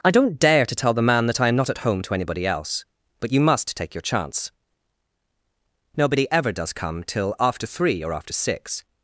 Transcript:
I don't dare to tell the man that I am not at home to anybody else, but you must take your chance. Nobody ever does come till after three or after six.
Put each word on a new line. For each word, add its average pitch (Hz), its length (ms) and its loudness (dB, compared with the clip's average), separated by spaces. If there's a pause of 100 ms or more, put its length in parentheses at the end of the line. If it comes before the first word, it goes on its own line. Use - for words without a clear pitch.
I 185 80 6
don't 220 280 4
dare 151 260 6
to - 100 -6
tell 120 200 2
the 113 80 2
man 117 240 4
that 117 120 -2
I 123 80 2
am 117 80 2
not 131 140 0
at - 100 -6
home 101 240 0
to - 120 -4
anybody 87 320 -4
else, 80 380 -4 (340)
but 117 120 -4
you 135 80 4
must 151 380 2
take - 160 -6
your 85 80 -8
chance. 82 500 -4 (1400)
Nobody 139 360 2
ever 147 200 2
does 85 220 -6
come 82 300 -6
till 101 360 -2
after 123 280 0
three 113 360 -2
or 82 100 -4
after 76 200 -8
six. - 520 -6 (200)